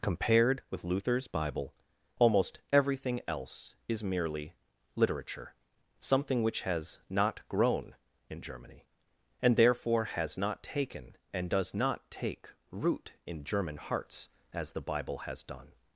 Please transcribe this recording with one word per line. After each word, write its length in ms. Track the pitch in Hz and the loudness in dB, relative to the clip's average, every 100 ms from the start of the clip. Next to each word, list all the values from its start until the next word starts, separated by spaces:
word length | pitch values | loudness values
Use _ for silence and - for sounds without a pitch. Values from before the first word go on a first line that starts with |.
Compared 600 | - 87 - 113 120 135 _ | -2 -2 2 4 4 0 _
with 120 | - | -8
Luther's 440 | 90 95 123 123 - | -2 0 0 -2 -2
Bible, 460 | 80 76 69 69 _ _ _ _ - | -2 -2 -2 -6 _ _ _ _ 4
almost 420 | 117 107 92 - _ | 6 6 2 -4 _
everything 480 | 143 139 135 127 123 - | 4 4 -2 -2 -2 -2
else 480 | 76 65 - - - - | -4 -4 -10 -12 -14 -4
is 160 | 110 | -2
merely 500 | 104 92 82 76 76 - _ _ _ | 0 0 0 -2 -6 -14 _ _ _
"literature" 580 | - 113 76 - - 62 _ _ _ _ _ | 2 2 2 -6 -10 -12 _ _ _ _ _
something 420 | - 135 143 127 | 0 0 2 2
which 200 | 113 - | 2 0
has 380 | 95 85 82 - _ | -2 -2 -2 -12 _
not 400 | 98 104 - - | 0 0 -2 -4
grown 480 | 98 123 92 52 - _ _ _ | 2 4 2 -4 -18 _ _ _
in 140 | 76 | -10
Germany, 460 | - 64 60 - _ _ _ _ _ _ | -10 -12 -12 -18 _ _ _ _ _ _
and 120 | 127 | 4
therefore 500 | 117 117 120 120 117 | 8 6 6 2 0
has 320 | 110 - 82 - | 0 -2 -4 0
not 240 | 101 - | -2 -2
taken 520 | - 143 139 80 55 - _ | -6 -4 -4 -8 -14 -20 _
and 180 | 95 90 | -4 0
does 260 | 98 90 | 0 0
not 340 | 101 131 - _ | 0 0 -2 _
take 400 | - 117 - - - _ | -6 -4 -6 -14 -20 _
root 420 | 95 156 147 - - - | -2 -2 -2 -8 -14 -8
in 160 | 82 | -8
German 340 | 71 101 87 73 | -2 -2 -2 -6
hearts, 520 | - 120 - - - _ _ | -4 -4 -4 -12 -12 _ _
as 220 | 85 80 | -6 -4
the 80 | 80 | -4
Bible 380 | 78 76 71 69 | -4 -4 -2 -6
has 240 | - 67 | -6 -10
done. 300 | - 67 65 - _ | -10 -12 -12 -20 _